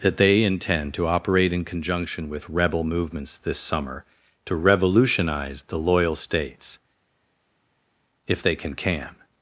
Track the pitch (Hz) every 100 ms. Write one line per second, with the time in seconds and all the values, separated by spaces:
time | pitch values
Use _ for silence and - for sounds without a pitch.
0 | 95 82 98 101 110 92 - 82 73 71
1 | 82 87 - 92 92 87 82 85 78 87
2 | 85 - 76 73 - 80 87 85 80 85
3 | 82 80 69 - 82 76 - 80 67 65
4 | _ _ _ _ - 82 90 98 92 101
5 | 127 - 85 73 69 67 - 85 82 90
6 | 85 78 - 85 69 - - - _ _
7 | _ _ _ _ _ _ _ _ _ _
8 | _ _ - - 90 80 78 69 95 80
9 | - - _ _